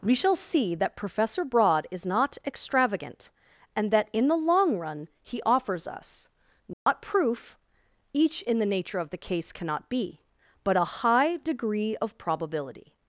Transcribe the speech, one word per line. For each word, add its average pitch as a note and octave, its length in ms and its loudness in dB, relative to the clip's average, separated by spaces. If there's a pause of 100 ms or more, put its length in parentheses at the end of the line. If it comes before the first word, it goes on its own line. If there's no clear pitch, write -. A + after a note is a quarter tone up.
We A#3 120 4
shall F#4+ 200 2
see A3+ 400 2
that E3 200 -2
Professor A3 500 -2
Broad G3+ 460 4
is F3+ 160 -4
not A3+ 380 0
extravagant; A#3 840 -2 (460)
and G#3+ 160 0
that G#3+ 200 2
in A3+ 180 2
the E4 80 2
long E4 400 2
run D#3 320 -8 (120)
he - 240 -10
offers A3 420 0
us, - 400 -6 (400)
not - 360 -2
proof, C4+ 520 -2 (560)
each D4+ 300 2
in A#3 160 0
the G#3+ 80 2
nature G3 320 -2
of E3 140 -4
the F#3 60 -10
case E3+ 340 -2
cannot D#3 380 -6
be, - 320 -4 (420)
but F#3+ 140 2
a - 260 0
high C4 320 4
degree A3 600 -2
of - 200 -6
probability. D#3 760 -6 (160)